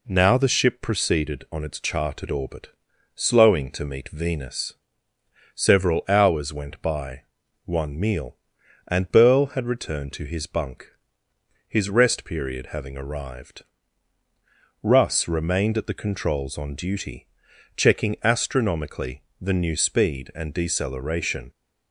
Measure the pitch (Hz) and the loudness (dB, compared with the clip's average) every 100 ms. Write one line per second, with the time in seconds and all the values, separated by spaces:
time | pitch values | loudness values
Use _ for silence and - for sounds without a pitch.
0 | - 92 92 127 131 - 123 - - 104 | 2 4 6 6 2 4 2 0 -4 -2
1 | - 85 76 71 - 80 76 - - 80 | 0 0 0 -6 -8 -8 -6 -6 -6 -2
2 | 76 - - 73 65 - - _ _ _ | -2 -4 -6 -4 -4 -10 -18 _ _ _
3 | _ - - 117 113 82 67 - 73 69 | _ -6 2 6 8 6 -2 -6 -6 -6
4 | - 76 85 80 65 - - _ _ _ | -10 -4 -2 -2 -6 -8 -10 _ _ _
5 | _ _ _ _ _ - - 98 90 82 | _ _ _ _ _ -2 2 4 4 0
6 | - 101 101 78 71 73 71 - 82 76 | 2 4 4 2 -4 -8 -10 -6 -4 -4
7 | 69 - _ _ _ _ - 85 76 73 | -6 -12 _ _ _ _ -4 -2 -2 -2
8 | 107 90 64 _ _ _ _ _ - 92 | -2 -2 -4 _ _ _ _ _ -2 -2
9 | 92 113 120 131 139 - 120 117 - 73 | 4 6 8 6 2 -4 -4 -6 -4 -6
10 | 69 - 73 80 78 82 69 64 - _ | -6 -8 -6 -6 -4 -4 -4 -10 -20 _
11 | _ _ _ _ _ _ _ 113 98 104 | _ _ _ _ _ _ _ -2 2 2
12 | 123 - - 82 67 65 62 78 67 67 | 2 2 -6 -6 -4 -6 -6 -8 -8 -8
13 | 69 73 67 64 64 - _ _ _ _ | -6 -8 -8 -12 -16 -20 _ _ _ _
14 | _ _ _ _ _ _ _ _ 107 131 | _ _ _ _ _ _ _ _ 4 4
15 | 92 - - 82 80 92 104 110 - - | 4 0 -2 -2 0 0 2 0 -4 -4
16 | 110 95 87 73 69 - 73 69 90 98 | -4 -2 -2 -2 -4 -6 -8 -6 -6 -4
17 | - 62 _ _ _ - _ - 123 - | -6 -12 _ _ _ -20 _ 2 4 4
18 | 107 104 110 117 - 131 107 82 73 - | -2 0 0 0 0 0 0 0 -4 -6
19 | 65 64 _ _ 95 92 85 78 - 120 | -8 -8 _ _ 0 0 2 0 0 2
20 | 98 67 65 78 80 80 85 - 67 65 | 2 0 -10 -8 -6 -4 -2 -2 -4 -4
21 | 69 85 - - 60 _ _ _ _ | -4 -4 -4 -6 -10 _ _ _ _